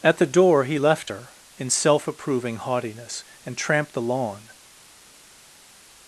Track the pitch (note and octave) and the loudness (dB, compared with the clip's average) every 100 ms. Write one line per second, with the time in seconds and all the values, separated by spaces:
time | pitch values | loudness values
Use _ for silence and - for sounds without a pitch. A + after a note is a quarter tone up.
0 | D#3+ D#3+ D#3+ E3 F#3 D3+ B2+ D3+ C#3+ D3+ | 4 4 2 4 6 4 2 0 2 0
1 | - G2 B2 - - - C3 - D#3 D3 | -4 -14 -14 -20 -20 -12 -6 0 4 2
2 | D#3+ - - C3 A#2+ A2+ C3 B2 A#2 A2 | 0 -8 -4 -2 -2 -8 -4 -4 -4 -12
3 | A#2 - - - - A#2+ - D3+ D3 - | -14 -14 -16 -18 -12 -10 -2 -2 -2 -6
4 | A#2 B2+ A#2 G2+ A2 - - - - - | -4 -4 -6 -8 -18 -20 -20 -20 -20 -20
5 | - - - - - _ - - - - | -20 -20 -20 -20 -20 _ -20 -20 -20 -20